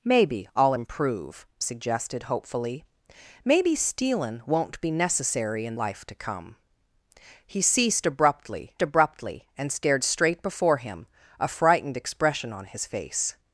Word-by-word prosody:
"Maybe 200 Hz, -, +3 dB
I'll 135 Hz, 0 st, +5 dB
improve," 125 Hz, 0 st, -4 dB, 0.2 s
Suggested 120 Hz, +1 st, -4 dB
hopefully. 120 Hz, +2 st, -5 dB, 0.6 s
"Maybe 325 Hz, +5 st, +4 dB
stealin' 235 Hz, -, -1 dB
won't 160 Hz, +2 st, -1 dB
be 165 Hz, -, -2 dB
necessary 135 Hz, -10 st, 0 dB
in 115 Hz, 0 st, -8 dB
life 105 Hz, -4 st, -5 dB
to -, -, -14 dB
come." -, -, -10 dB, 0.9 s
He 195 Hz, -1 st, -5 dB
ceased 225 Hz, 0 st, +5 dB
abruptly 145 Hz, -2 st, 0 dB
abruptly, 155 Hz, -2 st, +1 dB
and 140 Hz, +1 st, -5 dB
stared 140 Hz, -3 st, +1 dB
straight 165 Hz, +5 st, +2 dB
before 175 Hz, -6 st, +2 dB
him, 105 Hz, -9 st, -12 dB, 0.3 s
a -, -, -1 dB
frightened 165 Hz, -5 st, +3 dB
expression 145 Hz, -1 st, -1 dB
on 95 Hz, -1 st, -11 dB
his 95 Hz, -, -7 dB
face. -, -, -3 dB
145 Hz, 130 wpm, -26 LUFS, 120-170 Hz, 0.9 s, I'll